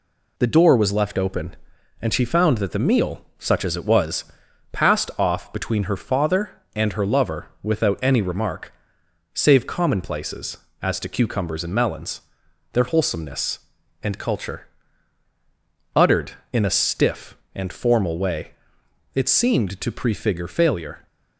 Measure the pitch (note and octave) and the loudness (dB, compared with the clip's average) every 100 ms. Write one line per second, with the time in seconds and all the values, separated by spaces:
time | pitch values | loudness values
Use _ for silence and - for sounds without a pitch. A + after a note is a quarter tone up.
0 | _ _ _ _ B2 D#3 E3+ A#2+ G2+ G2+ | _ _ _ _ 2 6 6 6 4 2
1 | G#2 - F#2+ E2+ D#2+ - - - _ _ | 0 0 -2 -2 -6 -12 -20 -20 _ _
2 | A2+ - A#2+ E3+ F3+ A2+ G2 G2 C#3+ B3 | -4 0 0 2 2 2 0 0 2 2
3 | E2+ D2+ _ _ - G2+ F#2 E2+ F2+ A2 | 0 -4 _ _ -2 0 0 -4 2 2
4 | D#2+ - - - _ _ _ - D#3+ G#3 | 2 -6 -10 -20 _ _ _ 0 2 2
5 | - - F#2+ F2 - G#2 - G#2+ F#2 G2 | -2 0 0 0 -4 -8 -2 -2 0 -4
6 | - C3 D#3 F#3 G#3 - _ G#2 A2 F#2+ | -2 0 2 0 -4 -12 _ -2 -2 0
7 | G2 C3 G#2+ D#2+ - _ G#2+ G#2 G#2+ G2+ | 0 2 0 -4 -10 _ -4 0 0 0
8 | C3 C3 F2+ F2+ G#2+ E2 - _ _ _ | 2 2 0 -2 -4 -6 -14 _ _ _
9 | _ _ _ - - C3+ - - E3+ G#2 | _ _ _ 0 4 4 4 -2 0 0
10 | - D2+ - - - - _ _ F#2+ - | -2 -6 -6 -10 -10 -14 _ _ -4 -4
11 | F#2 - A#2 - E2+ E2 E2+ G#2 A#2 D2+ | -6 0 0 0 -4 -4 -2 0 -2 -2
12 | E2 - _ _ _ _ _ A#2 - D#3+ | -10 -12 _ _ _ _ _ -2 2 2
13 | - E2 D2+ C#2 - - _ _ _ _ | 0 -4 -6 -6 -8 -8 _ _ _ _
14 | G#2+ G2 - G#2 - D2 - _ _ _ | -6 -4 -4 -4 -4 -10 -14 _ _ _
15 | _ _ _ _ _ _ _ _ _ C#3+ | _ _ _ _ _ _ _ _ _ 2
16 | E3+ F#2 D2 - _ A#2 G2+ - - - | 4 2 0 -14 _ 0 0 0 -2 2
17 | C3+ - - - _ - F#2 - A#2+ A#2 | 0 0 -16 -20 _ -8 -8 -2 2 2
18 | F#2 E2 F#2+ D#2+ - _ _ _ _ _ | 2 0 -2 -2 -8 _ _ _ _ _
19 | _ C3+ B2+ - B3 F#3+ G2 F#2+ - - | _ -4 0 0 2 2 0 -4 -6 -2
20 | B2 G#2 A2 F2 F2 - E3 F#2 D2+ - | -2 0 -2 -2 -4 0 2 0 -6 -14
21 | _ _ _ | _ _ _